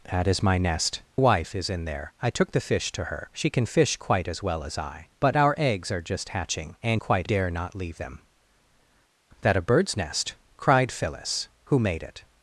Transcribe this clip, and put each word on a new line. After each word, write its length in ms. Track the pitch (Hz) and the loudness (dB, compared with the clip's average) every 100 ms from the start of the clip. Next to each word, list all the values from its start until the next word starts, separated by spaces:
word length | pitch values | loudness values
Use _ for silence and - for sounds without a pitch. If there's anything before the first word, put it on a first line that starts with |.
"That 220 | - 90 92 | -4 0 0
is 160 | 92 | 2
my 140 | 98 92 | 2 2
nest," 440 | 90 80 - - _ | 0 0 -2 -4 _
wife 400 | - 131 98 - | 2 4 4 0
is 140 | 98 87 | -6 -4
in 160 | 87 | -4
there. 280 | 82 71 76 _ | -4 -6 -10 _
I 100 | 123 | -4
took 200 | - 190 | 0 0
the 100 | - | 0
fish 300 | - 98 - | 0 -2 -2
to 120 | - | -6
her. 240 | 85 - - | -8 -8 -10
She 160 | - 160 | -4 -2
can 160 | - | 0
fish 320 | 113 - 143 - | 2 2 2 0
quite 320 | - 101 87 | 0 0 0
as 140 | 82 | -4
well 200 | 95 82 | -2 -4
as 140 | 73 - | -4 -8
I, 300 | 73 76 - _ | -8 -10 -20 _
but 180 | 139 147 | 2 4
our 180 | 147 147 | 4 4
eggs 340 | 143 98 82 | 0 0 -2
are 100 | 92 | -6
just 280 | 80 95 - | -4 -6 -4
hatching 480 | 95 85 - 80 - | -6 -4 -6 -8 -6
and 180 | 117 110 | -2 0
quite 320 | - 101 | 2 0
dare 280 | 87 101 92 | 2 0 0
not 240 | 85 87 | -2 -6
leave 240 | 101 87 80 | -6 -8 -8
them." 240 | 67 64 _ _ _ _ _ _ _ _ _ _ _ - | -12 -12 _ _ _ _ _ _ _ _ _ _ _ 0
"That 140 | 113 92 | 2 2
a 60 | |
bird's 340 | 85 131 196 107 | 4 4 4 -2
nest?" 400 | 80 - - - _ - | -4 -4 -6 -10 _ -2
cried 340 | - 131 127 | 4 4 4
Phyllis. 560 | - 85 69 - - - _ - | -2 -6 -4 -6 -6 -8 _ 0
"Who 140 | 139 | 2
made 220 | 104 82 | 2 -2
it?" 220 | - - - _ | -8 -16 -20 _